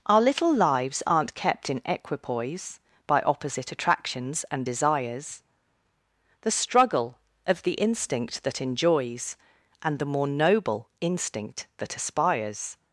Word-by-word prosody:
Our 215 +1 +8
little 285 +7 +4
lives 135 - +3
aren't 160 -3 +3
kept - - -1
in - - -2
equipoise 125 +9 -5 0.3
By - - +5
opposite - - -2
attractions 130 +5 0
and 130 - -3
desires; 130 +1 -1 1.0
The 220 - -1
struggle 215 - +4 0.3
of 185 -1 +1
the 180 - 0
instinct 205 - -1
that 135 -1 -2
enjoys, 130 -2 0 0.5
And 155 -3 -1
the 150 - -2
more 140 0 0
noble 150 - +2
instinct 170 -11 -3
that - - -7
aspires. 105 -1 -1
140 Hz, 120 wpm, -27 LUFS, 125-180 Hz, 1.0 s, Our